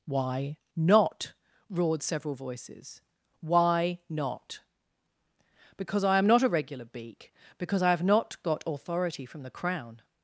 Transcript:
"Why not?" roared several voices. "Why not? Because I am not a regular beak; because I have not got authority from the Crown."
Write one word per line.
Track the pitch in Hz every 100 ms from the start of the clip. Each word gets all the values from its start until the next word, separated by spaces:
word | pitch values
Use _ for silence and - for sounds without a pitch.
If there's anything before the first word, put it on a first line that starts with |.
| -
"Why | 135 131 131 139 151 _
not?" | - 160 214 170 - - _ _ _ _
roared | 180 170 160
several | - 156 151
voices. | 135 131 123 - - - - _ _ _ _
"Why | 156 170 170 170 175 175 _
not? | 156 135 117 - - _ _ _ _ _ _ _ _ _ _ - -
Because | 190 202 190
I | 190
am | 202
not | 233
a | 247
regular | 165 143 127 117
beak; | 120 117 - - _ - _
because | 165 196
I | 180
have | 175
not | 185 208 226 -
got | 170 151 -
authority | 143 - 170 180 - 127
from | 156
the | 131
Crown." | - 175 180 117 113 _ _